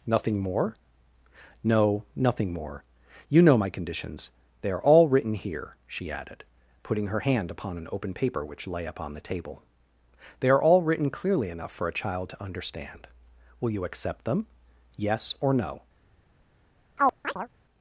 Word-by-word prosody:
"Nothing 115 -2 +1
more?" 95 -1 -1 0.9
"No, 105 -2 +3
nothing 120 -6 +1
more. 75 -4 -9 0.5
You 165 +4 +9
know 155 -5 +10
my 100 -4 +2
conditions; 85 -9 -4 0.3
they - - -2
are - - -3
all 160 +3 +9
written 130 -6 +2
here," 95 - -8
she - - -8
added, - - -10 0.4
putting 105 -2 -3
her 110 +2 -1
hand 120 -11 0
upon 95 -4 -8
an 80 -1 -10
open 100 -2 -6
paper 125 - -2
which 75 -1 -10
lay 85 -3 -6
upon 75 -1 -9
the 75 - -12
table; - - -8 0.8
"they 130 - +2
are 135 +1 +7
all 175 +3 +8
written 155 -4 +1
clearly 185 - -1
enough 85 -1 -10
for - - -4
a - - -5
child 90 0 -4
to - - -13
understand. 95 -3 -8 0.5
Will 120 - -1
you 100 -4 -3
accept - - -2
them? - - -1 0.5
Yes 105 +2 +1
or 135 -1 +2
no?" 100 - -2
105 Hz, 155 wpm, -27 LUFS, 90-130 Hz, 0.9 s, know